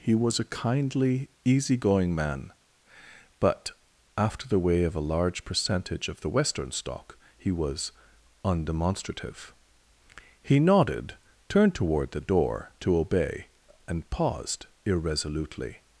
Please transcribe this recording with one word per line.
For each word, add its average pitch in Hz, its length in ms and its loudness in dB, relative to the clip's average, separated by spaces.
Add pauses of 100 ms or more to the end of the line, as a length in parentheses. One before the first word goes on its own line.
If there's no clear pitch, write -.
He 113 120 4
was 117 240 2
a 113 60 -2
kindly, 131 840 0 (160)
easy 131 320 4
going 98 380 2
man; 76 380 -4 (880)
but, - 300 0 (480)
after 107 300 -2
the 107 100 2
way 87 260 4
of 80 120 0
a 80 40 -2
large 82 460 -2
percentage - 640 -4
of 85 120 -12
the 80 80 -4
Western 78 420 -2
stock, - 480 -10 (180)
he - 140 -2
was 78 400 -4 (520)
undemonstrative. 85 1080 -4 (880)
He 139 180 4
nodded, 143 580 2 (300)
turned 202 280 4
toward 78 360 0
the 76 80 -6
door 71 600 0
to 90 180 2
obey, 80 520 0 (380)
and 82 220 -4
paused - 560 -4 (220)
irresolutely. 78 960 -4 (180)